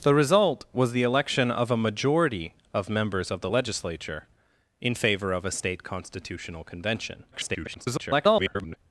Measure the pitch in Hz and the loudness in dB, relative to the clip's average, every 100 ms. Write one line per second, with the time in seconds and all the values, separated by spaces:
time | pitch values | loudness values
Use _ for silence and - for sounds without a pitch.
0 | 147 143 139 196 196 127 - 120 127 123 | 6 6 6 6 4 0 -6 0 2 2
1 | 123 131 147 - 120 117 120 117 110 107 | 2 2 2 2 2 2 0 2 0 0
2 | 135 160 160 101 80 _ _ 107 95 107 | 2 2 2 -2 -8 _ _ -4 0 0
3 | 107 92 87 92 92 120 127 - 90 78 | 0 -2 -2 -4 0 0 0 -6 -6 -8
4 | - 76 - _ _ _ _ _ 123 120 | -8 -8 -10 _ _ _ _ _ -4 0
5 | 110 98 98 92 95 - 95 90 - 92 | 2 2 0 -2 -2 -4 -4 -6 -8 -10
6 | - 95 - 87 - 85 - 87 98 113 | -8 -12 -10 -12 -10 -12 -12 -6 -4 -4
7 | - - - - - 87 80 - 127 120 | -6 -12 -16 -12 -6 -6 -6 -6 -4 -4
8 | - 143 202 214 190 202 180 160 _ | 0 2 4 4 2 -2 -6 -12 _